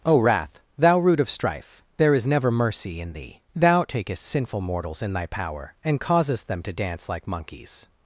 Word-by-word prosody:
O 160 -1 +6
wrath, 120 0 +2 0.2
thou 170 +3 +7
root 175 -2 +4
of 140 -7 +2
strife, - - -4
there 150 -2 +6
is 125 -3 0
never 140 -2 +2
mercy 115 -7 -1
in 85 -1 -9
thee. 75 -6 -15
Thou 170 +1 +6
takest 100 - -5
sinful 120 -8 -1
mortals 90 -2 -5
in 100 -3 -4
thy 90 -2 -4
power, 75 -7 -8
and 155 -3 0
causest 150 -8 +1
them 85 -2 -5
to 100 - -7
dance 85 -2 -5
like - - -7
monkeys. 85 -2 -8
115 Hz, 195 wpm, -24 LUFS, -, 0.2 s, thou